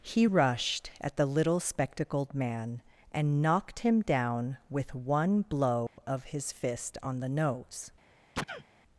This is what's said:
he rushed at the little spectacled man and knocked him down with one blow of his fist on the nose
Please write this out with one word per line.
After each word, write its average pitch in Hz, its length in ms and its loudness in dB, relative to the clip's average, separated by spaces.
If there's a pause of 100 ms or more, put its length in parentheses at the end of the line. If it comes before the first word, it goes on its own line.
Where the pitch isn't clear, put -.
he 226 220 2
rushed 151 760 2
at - 160 -6
the 147 100 4
little 160 320 2
spectacled 143 760 -2
man 117 500 -4 (280)
and 147 320 2
knocked 160 380 0
him 226 220 4
down 123 560 0 (120)
with 135 240 -4
one 151 460 2
blow 123 680 0
of 135 200 -6
his - 260 -8
fist - 500 -6
on 131 160 -6
the 131 100 -4
nose 135 640 -4 (1080)